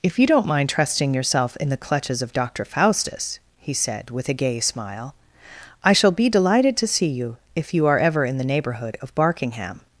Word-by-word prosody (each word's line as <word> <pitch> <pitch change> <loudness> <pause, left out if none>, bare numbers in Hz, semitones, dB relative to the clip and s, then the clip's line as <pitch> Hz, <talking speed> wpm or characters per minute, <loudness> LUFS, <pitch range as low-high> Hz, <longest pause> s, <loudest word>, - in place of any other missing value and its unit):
"If 180 -2 -1
you 255 - +7
don't 280 - +4
mind 145 -3 +1
trusting 145 -1 0
yourself 130 -1 0
in 145 - -4
the 135 - -2
clutches 135 -3 -3
of 120 -1 -10
Doctor 125 -2 -4
Faustus," 200 +5 0 0.2
he - - -7
said, - - -2
with 130 +2 -7
a - - +1
gay 130 -3 -3
smile, 115 +2 -4 0.7
"I 190 - +7
shall 200 +1 +6
be 230 +7 +1
delighted 230 +5 +4
to 225 - +1
see 185 -5 +1
you 120 -4 -7 0.2
if 165 -2 -5
you 165 -3 +2
are 145 -1 +4
ever 155 -4 +2
in 130 +1 -4
the - - -3
neighborhood 125 -5 -4
of 135 0 -14
Barkingham." 120 - -2
140 Hz, 205 wpm, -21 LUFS, 125-175 Hz, 0.7 s, you